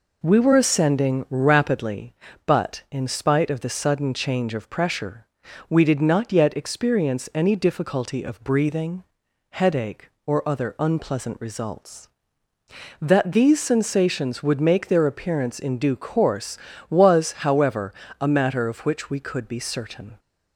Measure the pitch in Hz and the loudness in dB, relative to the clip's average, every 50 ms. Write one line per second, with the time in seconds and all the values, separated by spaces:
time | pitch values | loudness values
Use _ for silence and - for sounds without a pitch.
0 | _ _ _ _ - 156 196 226 240 269 269 269 247 - - - 165 143 143 131 | _ _ _ _ 2 4 4 6 6 6 4 4 4 2 0 2 2 2 2 2
1 | 139 135 131 135 - _ 135 131 131 147 147 147 139 - 135 120 113 110 104 107 | 0 0 0 -2 -4 _ -2 0 4 4 4 4 4 2 -2 -4 -2 -8 -8 -8
2 | 113 123 _ _ - - - _ _ - 151 123 - - - - _ _ - 135 | -12 -16 _ _ -20 -20 -20 _ _ 2 2 2 2 -2 -8 -14 _ _ -6 -6
3 | 131 123 - - - 156 147 151 165 139 143 120 - 160 - - - 147 143 139 | -6 -4 -6 -2 0 2 2 2 2 -2 -4 -6 -6 -8 -8 -2 -2 -2 0 0
4 | 143 135 123 - - 143 131 127 120 113 113 110 - _ - - 170 175 - - | -2 -4 -4 -4 -4 -4 -4 -4 -4 -4 -6 -8 -10 _ -4 -4 -4 -2 -4 -6
5 | 113 95 101 113 _ _ _ _ _ - - - - _ 165 165 160 147 156 139 | -8 -10 -12 -16 _ _ _ _ _ -20 -20 -20 -8 _ 2 4 4 4 4 2
6 | 151 156 160 196 240 - 190 170 151 147 - 156 - - - - 240 240 240 214 | 2 2 2 0 0 2 4 4 4 4 2 -4 -8 -8 -8 -4 -2 0 0 0
7 | 160 139 127 127 - - - 156 160 190 214 185 - 175 - - 170 - - 131 | 0 0 -2 -4 -6 -6 -4 0 0 0 0 2 0 -2 0 -2 -8 -4 -4 -6
8 | 120 - - 127 - 139 113 _ - - 135 139 147 151 143 160 160 160 175 185 | -4 -4 -6 -8 -8 -8 -12 _ -4 0 0 0 0 0 -2 -4 -6 -6 -8 -10
9 | - _ _ _ _ _ _ _ _ _ - - 185 185 160 131 113 104 95 - | -12 _ _ _ _ _ _ _ _ _ -4 0 0 0 2 0 -4 -6 -10 -14
10 | - _ _ _ _ - 147 151 - 151 147 135 127 110 - - 151 160 165 156 | -20 _ _ _ _ -2 -2 -2 0 -2 -4 -2 -4 -6 -4 -2 0 0 0 -2
11 | - - 139 123 - 120 107 - 117 113 110 - 113 107 - - _ - - - | -2 -6 -6 -6 -6 -8 -10 -8 -10 -10 -8 -8 -8 -8 -8 -12 _ -20 -20 -20
12 | - _ _ _ _ _ _ _ _ _ _ _ _ _ - - - - - _ | -20 _ _ _ _ _ _ _ _ _ _ _ _ _ -20 -20 -20 -20 -12 _
13 | 160 143 185 202 - 180 165 220 254 285 311 294 - - 247 226 208 - - 202 | 2 4 4 4 4 2 2 4 6 6 4 2 2 0 2 2 2 0 0 2
14 | 185 180 - - 143 127 123 - - 143 147 131 151 160 175 196 - - 196 170 | 2 2 0 -2 -4 -4 -4 -2 0 0 0 2 4 2 2 2 2 0 2 2
15 | 156 143 - - - 185 165 147 131 120 - - - 139 127 120 143 143 127 - | 2 0 -2 -4 -6 -4 -2 -2 -2 -4 -6 -6 -6 -6 -4 0 0 0 0 -2
16 | - - - 233 208 135 101 101 - - - - - - - - - _ 160 170 | -6 -4 0 2 2 2 0 -2 -8 -12 -14 -16 -18 -20 -20 -20 -10 _ 4 6
17 | 196 190 175 165 160 - - - - 147 139 143 147 131 117 110 101 95 - - | 8 8 8 4 2 -2 -8 -4 0 0 2 4 2 2 0 -4 -8 -8 -12 -16
18 | - - - _ 139 143 147 143 135 131 131 127 117 113 117 - - 151 156 - | -20 -20 -8 _ -2 0 2 2 2 0 0 -2 -2 -4 -4 -4 -4 -4 -4 -4
19 | - - 143 139 - - - 135 113 - 120 120 - - - 131 113 - - - | -6 -8 -8 -8 -8 -6 -8 -8 -8 -6 -10 -8 -8 -8 -8 -8 -10 -10 -14 -16
20 | 95 104 107 _ _ _ _ _ _ _ _ | -16 -18 -18 _ _ _ _ _ _ _ _